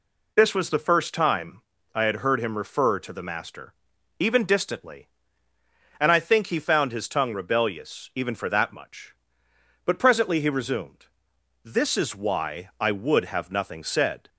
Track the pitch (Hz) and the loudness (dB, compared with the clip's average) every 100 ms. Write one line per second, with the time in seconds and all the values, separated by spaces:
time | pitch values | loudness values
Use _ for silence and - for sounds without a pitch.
0 | _ _ _ - 214 196 175 147 - 170 | _ _ _ 4 4 2 -2 -2 2 2
1 | - - 156 98 85 95 _ _ _ 113 | 2 0 2 2 -4 -16 _ _ _ -2
2 | 110 104 135 131 117 107 101 - 127 98 | 0 0 0 0 -2 -4 -4 0 2 0
3 | - 90 87 82 78 - 65 _ _ _ | -6 -10 -8 -8 -10 -16 -20 _ _ _
4 | _ _ 208 240 190 196 - 113 85 71 | _ _ 0 2 2 0 0 -10 -10 -18
5 | - _ _ _ _ _ _ _ _ _ | -20 _ _ _ _ _ _ _ _ _
6 | 151 165 - 220 190 165 156 156 135 117 | 2 2 4 2 2 -4 2 2 2 -4
7 | - 147 127 101 90 117 113 80 - - | -4 -2 0 -4 0 2 2 -4 -14 -16
8 | - - 123 110 95 104 113 - 69 - | -12 -6 -4 -4 -2 0 0 -6 -18 -20
9 | - _ _ _ _ _ _ _ - 175 | -20 _ _ _ _ _ _ _ -4 4
10 | 254 226 208 160 147 135 117 120 73 71 | 4 4 2 2 0 -2 -2 -4 -6 _
11 | _ _ _ _ _ _ 113 156 285 - | _ _ _ _ _ _ -4 -2 0 -2
12 | 147 98 104 90 78 78 98 _ 110 101 | -4 -4 -2 -2 -4 -8 -14 _ -2 0
13 | 120 139 90 92 85 98 95 82 78 156 | 2 2 2 -6 -2 -4 -4 -8 -4 0
14 | 127 65 _ | 0 -2 _